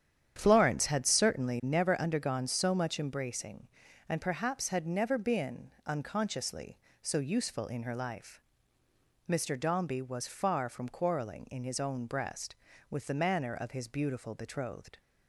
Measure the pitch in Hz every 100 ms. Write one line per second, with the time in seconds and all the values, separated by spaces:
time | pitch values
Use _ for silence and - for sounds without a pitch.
0 | _ _ _ - 202 220 156 82 - 147
1 | - - 214 - 123 120 127 160 180 180
2 | 165 160 143 131 127 - 185 185 165 -
3 | 147 139 127 - 104 - - - - -
4 | - 160 185 156 233 262 - 185 160 180
5 | 226 262 208 226 127 117 - - - 151
6 | 135 208 214 135 - 78 - - _ _
7 | - 156 135 226 - - 110 120 117 120
8 | 127 104 - - _ _ _ _ _ _
9 | _ _ - 170 - 135 156 180 175 131
10 | 127 123 - - 196 160 123 - 123 -
11 | 175 165 107 71 57 127 127 127 139 131
12 | 120 139 117 - - - - - _ 147
13 | - 139 175 185 123 113 120 135 117 139
14 | 147 127 117 107 113 - 120 - - -
15 | _ _